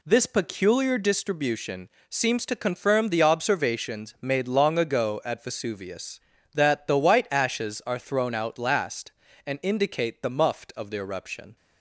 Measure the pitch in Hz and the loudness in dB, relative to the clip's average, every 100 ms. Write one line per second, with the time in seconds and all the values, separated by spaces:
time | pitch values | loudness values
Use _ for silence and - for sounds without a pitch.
0 | 147 240 - 214 170 - 190 247 262 254 | 4 4 4 -2 -2 2 4 4 2 0
1 | 196 202 - 170 135 110 - 92 92 _ | 0 -2 -4 -2 -2 -2 -6 -10 -12 _
2 | _ - 226 240 - 247 208 175 202 214 | _ -2 0 0 -2 -4 -4 0 2 2
3 | 226 170 156 160 - 190 135 113 - 107 | 2 4 4 4 2 2 2 0 -6 -8
4 | 107 _ 127 131 127 131 147 165 160 131 | -10 _ -2 -2 2 2 4 2 0 0
5 | 110 107 123 117 123 - 120 101 90 85 | 0 -4 -6 -8 -8 -8 -8 -8 -10 -12
6 | - - _ _ _ - 147 147 - 143 | -14 -16 _ _ _ 2 2 2 2 4
7 | 160 233 - 139 131 - 110 107 - 123 | 6 4 2 0 0 -2 -6 -6 -6 -6
8 | - 135 123 113 113 - 120 139 92 - | -2 -2 -2 -2 -6 -4 -2 0 -2 -10
9 | - _ _ - - 143 185 214 196 - | -16 _ _ -16 -10 -6 -4 -2 -2 -2
10 | 117 - 123 131 156 - - - 104 104 | -4 -4 -6 2 0 0 -12 -12 -8 -6
11 | 98 95 - - - 117 _ _ | -6 -8 -8 -14 -14 -20 _ _